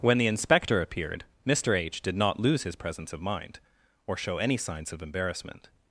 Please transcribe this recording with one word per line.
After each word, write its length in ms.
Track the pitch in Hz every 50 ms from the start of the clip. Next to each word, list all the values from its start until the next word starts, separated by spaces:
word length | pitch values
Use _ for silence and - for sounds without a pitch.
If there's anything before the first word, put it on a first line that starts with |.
When 160 | - 120 120
the 80 | 123 120
Inspector 560 | 110 107 110 - - 160 175 - - 120 92
appeared, 440 | 82 - - 90 80 76 82 - - _ _ _ _
Mister 300 | 131 143 - - - 104
H 260 | 90 82 80 - -
did 140 | - 98 90
not 240 | 98 104 101 - -
lose 240 | 107 131 160 139 -
his 120 | - -
presence 380 | _ - 85 82 - 82 - -
of 80 | 76
mind, 380 | 85 98 104 87 - - - - _ _ _ _ _ _ _ _ _
or 100 | - 92
show 220 | - - 104 90 85
any 180 | 104 127 135
signs 340 | 110 - - 82 78 78 -
of 120 | - 85 -
embarrassment. 680 | 76 76 92 92 90 87 - - - - - - - _ _ _ _